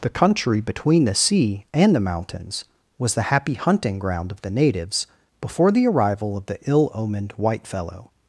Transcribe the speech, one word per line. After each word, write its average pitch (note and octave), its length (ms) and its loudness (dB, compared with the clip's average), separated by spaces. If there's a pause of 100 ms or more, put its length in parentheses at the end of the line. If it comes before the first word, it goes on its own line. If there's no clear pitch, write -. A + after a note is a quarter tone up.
The B2 80 -2
country - 520 2
between D#3 440 2
the G#2+ 80 0
sea G#2 600 0
and F#3+ 200 6
the C3+ 60 2
mountains F2+ 640 -6 (320)
was B2 160 -2
the - 160 -2
happy C#3 240 0
hunting C#3 440 0
ground F2+ 340 -4
of G2 80 -14
the G2 100 -8
natives G#2 560 0 (360)
before E3+ 280 2
the B3 160 4
arrival G#2 520 0
of G2 80 -10
the G2+ 180 -6
ill D3 300 4
omened G#2 420 -4
white A2 300 -2
fellow. F2+ 440 -10 (180)